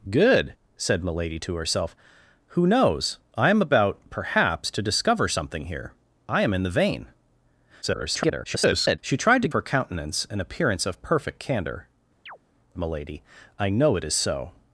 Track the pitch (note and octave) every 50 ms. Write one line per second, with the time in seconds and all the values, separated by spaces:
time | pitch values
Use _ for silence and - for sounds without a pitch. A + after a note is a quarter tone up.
0 | - G2+ G2 C#3 G3+ B3+ B3+ G#2+ D2 - - _ _ _ _ _ - - A2 E2+
1 | F2 F2+ D#2+ E2+ E2+ E2 D#2+ E2 - - F2 E2 D#2+ - - G2 F2 E2 - _
2 | _ - _ _ _ _ _ _ _ _ - F3 F3 F3+ A3 C4 A#3+ B2 E2 C#2+
3 | - - - _ _ _ _ A2+ A#2+ E3 G#3 A3 F#3+ C#3+ C#3+ A#2 G#2 G2 - _
4 | _ - - G#2+ F#2 - - G#3+ F3 G#2 E2 - - - - - G2+ G#2 G2 -
5 | - A3 A#3 G3+ A#2+ F2+ - - D#2 C#2+ - D#2+ D2 D#2+ E2 C2+ - - _ _
6 | _ _ _ _ _ - B2 F#3+ G#3+ B2 G2 F#2 F#2 F2+ F2+ C#3 F#3+ G#3 E2 A#1
7 | A1 - _ _ _ _ _ _ _ _ _ _ _ _ - - - - G2 -
8 | - - - - - D#3+ - C2 - - - - - B2 - - - - F#2 -
9 | - - D3 C3 - A3 B3 C4 A3+ F3 - A2 - - - C3+ B2+ - F2+ E2+
10 | D2 D2+ - - - - G#2+ G2+ F2 - - - F3 B2+ F#2+ E2+ - G2 F2+ _
11 | - - E3+ D3 - - - _ - - C3+ G#2+ E2 C#2+ A#1 - - _ _ _
12 | _ _ _ _ _ - - _ _ _ _ _ _ _ _ F2+ E2+ E2 D#2+ D2
13 | D2 C#2+ D2+ D2+ _ _ - - - _ _ - G#2 G2 G2 A2+ D3 D#3 G#2+ E2+
14 | D#2 D#2 - - - G2 D#2 C2+ B1+ - - _ _ _